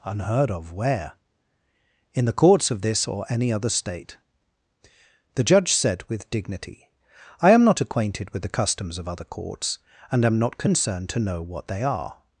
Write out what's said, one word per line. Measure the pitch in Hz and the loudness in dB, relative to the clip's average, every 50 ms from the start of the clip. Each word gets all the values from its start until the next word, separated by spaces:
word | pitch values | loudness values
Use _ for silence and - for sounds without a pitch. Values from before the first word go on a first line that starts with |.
| - | -8
"Unheard | 98 104 104 98 104 110 131 147 120 | -8 -8 -6 -4 -2 0 0 0 0
of | 95 85 82 82 85 | -2 -8 -8 -10 -8
where?" | 92 113 135 135 101 80 73 - _ _ _ _ _ _ _ _ _ _ _ _ _ _ _ _ _ _ _ _ | -4 -2 -2 -2 -2 -6 -10 -14 _ _ _ _ _ _ _ _ _ _ _ _ _ _ _ _ _ _ _ _
"In | 135 123 | 0 0
the | 117 - | 0 2
courts | - 156 175 202 170 - - | 6 6 6 6 6 2 -2
of | 123 98 | -4 -2
this | 98 110 110 - - | -2 -2 -2 -2 -4
or | - - 101 98 - | -4 -6 -8 -4 -4
any | 120 117 123 123 | -2 0 0 0
other | 113 104 110 117 | 0 0 -2 -2
state." | - - - 104 90 85 - - - _ _ _ _ _ _ _ _ _ _ _ _ _ _ _ _ _ _ _ _ _ _ _ _ | -2 -2 -4 -6 -10 -10 -12 -16 -20 _ _ _ _ _ _ _ _ _ _ _ _ _ _ _ _ _ _ _ _ _ _ _ _
The | - 120 | -2 4
judge | - 175 196 185 - - | 6 6 4 6 2 -2
said | - - 117 92 90 - - | 0 0 0 -2 -2 -6 -8
with | 117 101 - _ | -8 -8 -6 _
dignity: | - 110 92 - 98 90 - - - _ _ _ _ _ _ _ _ - - - - _ | -6 -6 -4 -6 -10 -10 -10 -14 -16 _ _ _ _ _ _ _ _ -20 -20 -20 -6 _
"I | - 180 | 8 8
am | 220 240 240 | 8 10 8
not | 226 190 - | 6 6 4
acquainted | 127 - - 127 110 104 98 - 98 - | 0 -2 -2 -2 -2 -2 -4 -6 -8 -6
with | - 98 | -6 -6
the | 85 - | -6 -2
customs | - - 107 - - - 101 87 82 | -2 -2 -2 -2 -2 -4 -6 -8 -8
of | 87 85 | -8 -8
other | 87 87 - - | -8 -8 -10 -10
courts, | _ - - 87 90 104 - - - - - _ _ _ - - - | _ -10 -10 -8 -10 -8 -8 -6 -8 -8 -8 _ _ _ -20 -10 -2
and | - 123 117 | 0 2 2
am | 113 110 113 | 4 4 2
not | 113 120 - | 2 0 -2
concerned | - - 208 180 - - 117 95 90 92 - | 0 0 2 2 2 0 -2 -4 -6 -6 -6
to | - 120 | -4 -2
know | 110 98 90 85 | -2 -2 -2 -4
what | 85 87 87 73 - | -6 -8 -8 -10 -8
they | - 95 98 120 | -6 -6 -4 -2
are. | 139 127 90 65 50 - _ _ _ _ _ | -2 -2 -4 -6 -10 -12 _ _ _ _ _